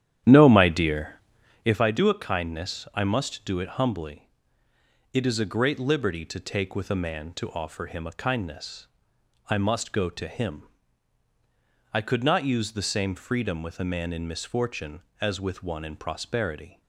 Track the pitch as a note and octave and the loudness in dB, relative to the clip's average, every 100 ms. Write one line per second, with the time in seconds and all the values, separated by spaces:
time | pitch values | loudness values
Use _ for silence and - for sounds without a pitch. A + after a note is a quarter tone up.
0 | _ _ - C#3+ D3+ G#2 F2+ E2 D#2+ D2+ | _ _ 10 12 12 10 8 4 0 0
1 | D2+ - _ _ _ _ A2+ G#2+ A2+ A2 | -6 -14 _ _ _ _ 0 2 2 4
2 | G3+ G3+ - F#2 E2+ D#2+ F#2 - - - | 2 0 -2 -4 -2 -6 -8 -10 -8 -2
3 | G2+ A#2 - - - F#2 F#2 - C3 F2+ | 0 0 -4 -10 -6 -6 -4 -2 -2 -2
4 | D#2 C#2+ _ _ _ _ _ _ _ _ | -8 -14 _ _ _ _ _ _ _ _
5 | _ C3 B2+ A2 G2+ G#2+ B2+ C#3 C3 D3+ | _ 0 0 0 -2 0 0 0 -2 0
6 | A2 E2+ D#2+ F#2 - G#2 F#2+ G2+ F#2 F#2+ | 0 -4 -10 -12 -6 -6 -4 -6 -4 -4
7 | E2+ D#2 D#2+ - - E2+ D#2 - E2 E2+ | -4 -6 -10 -10 -8 -8 -10 -10 -10 -8
8 | E2 - C3 B2+ F2 D2+ - - - _ | -10 -6 -4 -4 -6 -10 -16 -16 -20 _
9 | _ _ _ _ - G#2 G2+ A#2 - G#2+ | _ _ _ _ -4 0 0 -2 -4 -4
10 | F2+ - E2 - A2 D#2 - _ _ _ | -4 -6 -12 -6 -6 -6 -18 _ _ _
11 | _ _ _ _ _ _ _ _ _ A2 | _ _ _ _ _ _ _ _ _ -6
12 | G#2+ B2 C3 F3+ C#3 A#2+ G#2 G2+ F#2 G#2+ | -2 0 2 0 0 -2 -2 -4 -4 -2
13 | G2 F2+ - B2 G#2+ E2 E2 - F2+ F2 | -2 -4 -4 -4 -2 -6 -8 -6 -4 -4
14 | E2+ E2 E2 D#2+ - B2 A#2+ - D2+ D#2 | -4 -6 -6 -8 -6 -4 -4 -6 -12 -14
15 | _ _ G#2+ F#2 F#2+ F2+ F2 D#2+ D#2+ D#2 | _ _ -6 -4 -6 -6 -8 -6 -8 -8
16 | - D#2 - A#2+ G2 D#2 E2 - | -8 -8 -6 -4 -4 -6 -14 -20